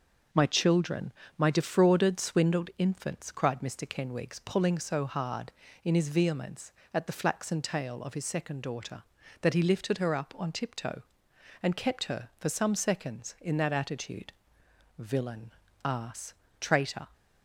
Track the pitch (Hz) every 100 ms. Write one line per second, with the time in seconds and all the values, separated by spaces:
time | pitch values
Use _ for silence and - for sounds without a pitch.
0 | _ _ _ 156 143 - 175 170 165 -
1 | - - - - 156 160 - - 180 180
2 | 190 185 - 175 165 175 170 - 185 185
3 | - - - - 147 131 135 - - -
4 | 131 120 120 - - 196 180 170 - 156
5 | 139 143 123 117 123 _ - - 170 165
6 | 147 151 175 143 127 156 - _ _ 165
7 | 170 - 175 - - 160 - 151 127 123
8 | 139 147 - 175 - 143 127 117 - -
9 | _ _ - - 170 170 170 190 - 196
10 | 180 147 143 - 170 - 233 - - -
11 | - _ _ _ - - 180 180 262 254
12 | - 127 120 _ 156 - 214 208 - 180
13 | 139 110 - - 175 156 151 143 135 143
14 | - 117 - _ _ _ _ _ _ -
15 | 110 131 123 110 113 _ _ _ 139 123
16 | 113 - - _ _ _ - 151 139 -
17 | - _ _ _